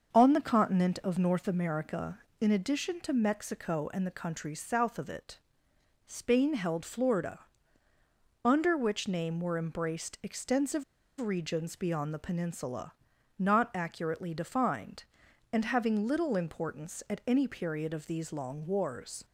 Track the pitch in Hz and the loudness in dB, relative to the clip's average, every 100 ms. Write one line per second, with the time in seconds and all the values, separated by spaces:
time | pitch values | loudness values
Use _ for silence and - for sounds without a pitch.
0 | _ 226 262 302 - 226 202 190 180 180 | _ 8 10 8 4 4 6 4 4 2
1 | 196 180 180 180 - 180 175 156 156 170 | -2 2 2 2 0 0 0 -2 -4 -6
2 | 165 185 _ _ 214 208 185 285 - 349 | -6 -10 _ _ 2 2 2 -2 -2 -6
3 | - 262 208 208 - - - 160 151 190 | 0 2 2 0 -6 -8 -2 -2 -2 -4
4 | 185 - 170 156 151 151 - 233 233 - | -4 -4 -8 -6 -8 -10 -2 0 0 -2
5 | 139 80 - - _ _ _ _ _ _ | -8 -10 -14 -20 _ _ _ _ _ _
6 | _ - - 247 277 277 180 165 - - | _ -8 2 4 4 0 -2 -2 -6 0
7 | 254 196 147 92 - _ _ _ _ _ | 2 2 0 -10 -20 _ _ _ _ _
8 | _ _ _ _ 233 294 339 320 226 202 | _ _ _ _ 2 4 4 4 2 0
9 | - 175 165 165 175 165 165 170 165 160 | -2 -2 -2 -2 -2 -2 -2 -2 -2 -2
10 | - - 202 - - 254 285 311 277 _ | -8 -10 -10 -10 0 2 2 -2 -6 _
11 | _ - 220 185 156 165 165 - 175 160 | _ -6 -2 -2 -2 -4 -4 -4 -2 -2
12 | 147 156 - 175 170 165 131 123 - _ | -2 -6 -4 -2 -2 -4 -6 -6 -10 _
13 | _ _ _ - 190 214 208 185 165 - | _ _ _ -2 4 4 2 -4 -6 -4
14 | 160 - 175 160 160 262 240 127 - - | -4 -4 -6 -6 -4 0 0 0 -8 -18
15 | - _ - _ _ 226 226 254 220 214 | -20 _ -20 _ _ -2 2 0 2 0
16 | 220 311 330 196 165 - 160 - 156 - | 2 0 2 0 -2 -6 -6 -6 -12 -14
17 | - 202 - 262 269 - 170 156 156 160 | -8 -6 0 2 2 -4 -6 -4 -4 -6
18 | - 165 160 151 131 147 156 196 165 120 | -6 -6 -4 -6 -8 -8 -4 -2 -2 -4
19 | 98 - - | -12 -16 -16